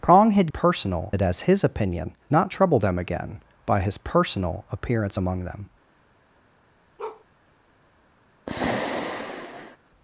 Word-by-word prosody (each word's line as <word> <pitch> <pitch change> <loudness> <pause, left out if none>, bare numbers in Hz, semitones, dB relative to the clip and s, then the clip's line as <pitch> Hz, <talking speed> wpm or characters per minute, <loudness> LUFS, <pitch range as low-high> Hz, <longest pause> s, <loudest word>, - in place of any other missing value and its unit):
Prong 200 +7 +8
had 195 -7 +3
personal 100 - -1
it 100 - -2
as 90 -2 +1
his 190 +2 +5
opinion 90 -7 -2 0.2
not - - +4
trouble 185 -10 +3
them 95 -4 0
again 90 - -7 0.3
by 100 - +2
his 100 +1 -1
personal 100 - -1
appearance 110 -3 -3
among 90 -2 -3
them. 100 +3 -12
100 Hz, 100 wpm, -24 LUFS, -, 0.3 s, Prong